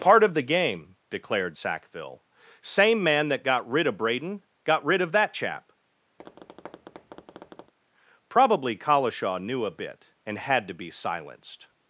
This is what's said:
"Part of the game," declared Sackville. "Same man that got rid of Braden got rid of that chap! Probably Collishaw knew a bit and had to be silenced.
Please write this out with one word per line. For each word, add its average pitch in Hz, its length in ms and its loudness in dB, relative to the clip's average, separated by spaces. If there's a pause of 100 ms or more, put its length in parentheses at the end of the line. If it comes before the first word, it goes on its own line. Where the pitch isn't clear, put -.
"Part 214 220 8
of 202 100 2
the 156 80 0
game," 120 540 -2 (160)
declared 92 480 -4
Sackville. 80 640 -10 (380)
"Same 214 420 2
man 151 280 2
that 131 120 -2
got 127 260 0
rid 151 160 0
of 117 120 0
Braden 127 480 -4 (180)
got 151 220 0
rid 180 160 2
of 175 100 -2
that 208 240 0
chap! - 400 -8 (2500)
Probably 185 460 4
Collishaw 117 640 0
knew 113 260 -4
a 95 60 -4
bit - 400 -14 (120)
and 107 140 -8
had 117 300 -2
to 95 60 -10
be 82 180 -14
silenced. 80 760 -10 (240)